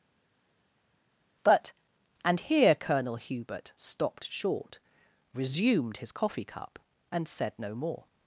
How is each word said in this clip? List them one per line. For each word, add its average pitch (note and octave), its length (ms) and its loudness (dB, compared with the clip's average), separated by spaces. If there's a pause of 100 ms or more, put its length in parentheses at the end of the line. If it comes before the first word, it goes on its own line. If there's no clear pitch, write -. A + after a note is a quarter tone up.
(1400)
but"... - 260 6 (540)
and F3 160 2
here C4 340 6
Colonel B2+ 400 0
Hubert A#2 600 -8
stopped - 480 -6
short, - 540 -6 (560)
resumed C3+ 640 0
his - 160 -10
coffee G#3 320 -4
cup, - 340 -14 (320)
and E3+ 160 -4
said - 300 -4
no G#2+ 180 -8
more. C#3+ 300 -6 (220)